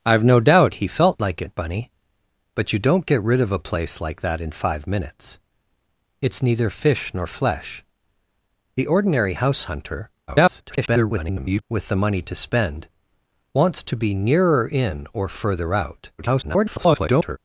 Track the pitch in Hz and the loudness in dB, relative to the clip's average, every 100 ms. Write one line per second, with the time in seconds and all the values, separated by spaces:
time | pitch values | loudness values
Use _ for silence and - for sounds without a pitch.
0 | 117 113 117 123 113 180 120 - 95 - | 4 4 6 6 8 6 4 0 -6 2
1 | 175 - 101 90 87 - 85 90 123 _ | 2 2 -6 -4 -8 -6 -6 -6 -8 _
2 | _ _ _ _ _ - 110 110 123 180 | _ _ _ _ _ -6 -2 0 2 2
3 | - 135 104 127 110 95 - 85 80 - | 2 0 2 2 2 -2 -2 -4 -2 -4
4 | 78 80 90 80 80 - 92 78 76 101 | -6 -4 -4 -4 -6 -4 -4 -4 -4 -4
5 | 80 _ - - _ _ _ _ _ _ | -6 _ -16 -16 _ _ _ _ _ _
6 | _ _ 131 - 127 117 113 - 151 131 | _ _ -4 0 0 2 -2 0 0 0
7 | - 92 87 - 127 78 - - _ _ | -4 -8 -8 -4 -4 -4 -10 -18 _ _
8 | _ _ _ _ _ _ _ - 135 180 | _ _ _ _ _ _ _ -6 0 0
9 | 202 139 98 87 127 139 - 78 - 76 | 2 2 0 0 -2 -2 -4 -8 -8 -10
10 | - _ - - 175 - - - - 120 | -10 _ -2 4 4 2 -8 -6 0 2
11 | 110 107 80 95 92 101 _ 110 - 95 | 2 -2 -2 -4 -2 -2 _ -4 0 0
12 | 104 98 - 90 - 120 95 76 - _ | 2 0 -2 -4 0 0 -2 -6 -14 _
13 | _ _ _ _ _ 135 180 - - 117 | _ _ _ _ _ 2 2 0 -6 -2
14 | 110 98 104 160 180 143 113 135 120 76 | -2 0 2 4 4 2 0 0 -2 -4
15 | 71 110 98 - 107 92 82 101 76 - | -8 -6 -6 -4 -2 -2 0 -2 -2 -10
16 | - - 104 131 - 196 214 - 175 151 | -20 -8 -2 -2 0 0 0 0 2 2
17 | 76 147 - - | 2 0 0 -6